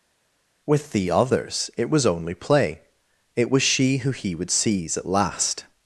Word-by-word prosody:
With 150 Hz, 0 st, 0 dB
the 95 Hz, -5 st, -1 dB
others -, -, 0 dB
it 115 Hz, -, -3 dB
was 155 Hz, -5 st, +3 dB
only 85 Hz, 0 st, -1 dB
play. 145 Hz, +8 st, +1 dB, 0.5 s
It 120 Hz, 0 st, 0 dB
was 135 Hz, +1 st, +3 dB
she 135 Hz, 0 st, +3 dB
who 135 Hz, +1 st, -2 dB
he 100 Hz, -8 st, -6 dB
would 90 Hz, +2 st, -5 dB
seize 95 Hz, -8 st, +1 dB
at -, -, -7 dB
last. -, -, 0 dB
120 Hz, 165 wpm, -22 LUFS, 90-135 Hz, 0.5 s, was